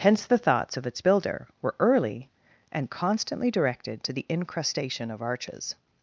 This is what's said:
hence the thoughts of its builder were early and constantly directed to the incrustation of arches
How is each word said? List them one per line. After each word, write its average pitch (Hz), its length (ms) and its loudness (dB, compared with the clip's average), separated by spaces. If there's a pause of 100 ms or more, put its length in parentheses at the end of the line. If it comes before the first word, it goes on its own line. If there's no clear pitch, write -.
hence 208 240 6
the 240 140 4
thoughts - 380 2
of 127 100 -6
its - 120 -8
builder - 520 2 (120)
were - 200 -2
early 143 480 2 (420)
and 139 180 -2
constantly 220 640 -2
directed 123 540 0
to 139 80 -4
the 135 160 -4
incrustation 147 840 -4
of 107 100 -8
arches - 540 -6 (280)